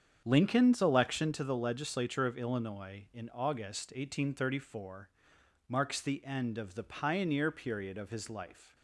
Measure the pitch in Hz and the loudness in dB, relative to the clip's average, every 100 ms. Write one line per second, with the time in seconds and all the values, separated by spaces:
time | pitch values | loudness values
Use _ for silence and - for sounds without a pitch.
0 | _ _ 117 135 202 233 247 240 180 131 | _ _ 4 6 6 8 8 8 6 6
1 | 123 - 156 151 135 127 120 120 151 - | 6 2 -2 -2 -2 0 0 -2 -4 -2
2 | 120 - 127 123 120 123 113 101 95 98 | -2 0 -2 -2 -2 -2 -2 -8 -10 -12
3 | 101 120 117 123 135 135 101 104 - 127 | -14 -14 -12 -4 -4 -4 -6 -10 -10 -8
4 | 139 - 143 135 131 135 - 110 95 95 | -6 -2 -2 0 -2 -2 -6 -12 -10 -14
5 | 98 _ _ _ _ _ _ 127 139 - | -18 _ _ _ _ _ _ 0 0 -2
6 | - 139 135 135 120 110 101 92 104 - | -4 -4 -4 -4 -4 -4 -8 -10 -10 -4
7 | 147 180 180 143 156 151 127 104 98 95 | -2 0 0 0 0 -2 -6 -4 -6 -8
8 | 98 113 - 107 90 - - _ | -8 -10 -8 -10 -12 -16 -20 _